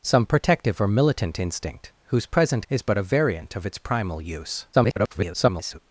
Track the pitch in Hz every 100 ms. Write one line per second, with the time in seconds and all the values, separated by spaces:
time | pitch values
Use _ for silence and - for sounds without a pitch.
0 | - 131 107 147 - 170 120 - 101 107
1 | 147 - 87 - 90 - 80 - - _
2 | _ 123 - - 165 117 - 123 - 101
3 | 95 139 151 82 78 101 95 - - 120
4 | 95 80 82 78 69 - - 131 120 -
5 | 104 - 90 - 123 87 - - _